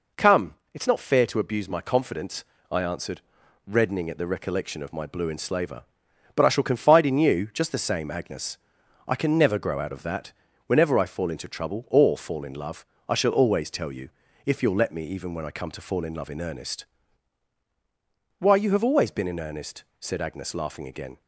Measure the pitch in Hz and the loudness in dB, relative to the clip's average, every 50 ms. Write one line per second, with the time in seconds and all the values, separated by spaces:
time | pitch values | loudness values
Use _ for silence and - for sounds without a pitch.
0 | _ _ _ - - 208 202 143 95 80 - _ _ _ _ 156 - 247 233 - | _ _ _ 4 6 6 6 6 4 -2 -10 _ _ _ _ -2 2 2 2 2
1 | - - 139 127 120 110 - 113 98 - 107 107 98 87 95 85 - - 127 127 | 2 2 4 4 4 4 2 -2 -2 0 -2 -4 -4 -4 -6 -6 -4 0 0 0
2 | 131 - - 78 - - - - - _ _ _ _ _ - 90 92 87 87 69 | 0 0 -6 -6 -6 -8 -10 -12 -14 _ _ _ _ _ -2 -2 0 -2 -4 -4
3 | - - 92 - _ _ _ _ _ _ _ _ _ 95 101 117 113 90 98 92 | -6 -8 -8 -10 _ _ _ _ _ _ _ _ _ 0 2 2 2 4 0 -4
4 | 85 82 76 - 87 87 92 87 - 98 90 95 92 - - 78 73 71 - 78 | -4 -4 -4 -6 -4 -4 -4 -4 -4 -4 -4 -4 -4 -6 -8 -10 -10 -8 -6 -8
5 | 76 71 - 87 85 80 78 78 - - 92 90 90 80 65 58 - _ _ _ | -8 -6 -6 -4 -4 -4 -4 -6 -6 -6 -4 -4 -4 -6 -8 -16 -16 _ _ _
6 | _ _ _ _ _ _ _ - 139 135 - - 131 - 127 117 - 151 156 165 | _ _ _ _ _ _ _ 4 4 4 4 2 0 0 -2 2 6 8 8 8
7 | 156 143 131 143 160 147 98 85 101 110 _ - 160 - - 117 - - 98 85 | 6 4 2 4 4 4 4 2 -2 -4 _ -6 -4 -4 -4 -6 -4 -4 -4 -4
8 | 78 76 76 87 80 - 76 65 - - - _ _ _ _ _ _ _ _ _ | -4 -6 -8 -8 -8 -10 -12 -10 -10 -10 -12 _ _ _ _ _ _ _ _ _
9 | _ - 127 - - 151 151 165 156 120 104 101 - 90 73 69 71 73 69 65 | _ -6 -4 -2 0 0 4 4 4 4 4 0 -2 -2 -2 -2 -4 -6 -8 -8
10 | - 85 90 - - - _ _ _ _ _ _ _ _ 120 143 165 151 135 107 | -6 -6 -6 -6 -8 -12 _ _ _ _ _ _ _ _ 4 4 4 4 4 2
11 | 92 90 - - 95 85 82 76 - 87 - - 80 78 95 113 123 _ - 143 | 2 0 -2 -4 -4 -4 -4 -6 -10 -14 -8 -8 -6 -6 -6 -8 -6 _ 6 6
12 | 147 98 73 - - - 85 76 71 69 67 71 73 76 82 - - _ _ _ | 6 6 4 -2 -6 -8 -6 -6 -6 -8 -8 -8 -8 -8 -8 -10 -16 _ _ _
13 | _ - - - - 120 - 123 135 113 101 85 78 - - - 87 73 67 64 | _ -2 -2 2 2 2 4 4 4 4 4 0 0 -4 -8 -8 -8 -8 -8 -10
14 | 65 - _ _ _ _ _ _ _ 139 135 - 131 110 92 101 113 - - 82 | -14 -16 _ _ _ _ _ _ _ -2 -2 0 0 0 2 2 0 0 -2 -8
15 | 80 76 95 92 90 90 85 82 78 76 - - 87 82 - - - - 98 90 | -8 -6 -8 -8 -6 -6 -6 -6 -8 -8 -8 -8 -8 -8 -8 -12 -8 -6 -4 -4
16 | 82 80 80 80 76 - 71 76 85 85 73 64 60 - - - - _ _ _ | -4 -6 -8 -8 -8 -8 -8 -6 -6 -6 -8 -10 -10 -12 -12 -12 -14 _ _ _
17 | _ _ _ _ _ _ _ _ _ _ _ _ _ _ _ _ _ _ _ _ | _ _ _ _ _ _ _ _ _ _ _ _ _ _ _ _ _ _ _ _
18 | _ _ _ _ _ _ _ _ 170 202 196 202 208 208 190 202 214 254 285 294 | _ _ _ _ _ _ _ _ 4 4 6 6 4 2 2 2 2 4 4 2
19 | 147 107 _ - 95 90 87 85 80 76 76 76 73 - - - _ _ _ _ | 2 2 _ -4 -4 -2 -4 -4 -6 -6 -8 -8 -10 -12 -16 -18 _ _ _ _
20 | - - 95 80 85 78 - 73 67 - - 85 78 76 - - 76 65 65 - | -8 -6 -6 -4 -4 -6 -8 -10 -12 -8 -6 -6 -6 -6 -8 -10 -12 -12 -10 -10
21 | 71 65 64 _ _ | -12 -12 -12 _ _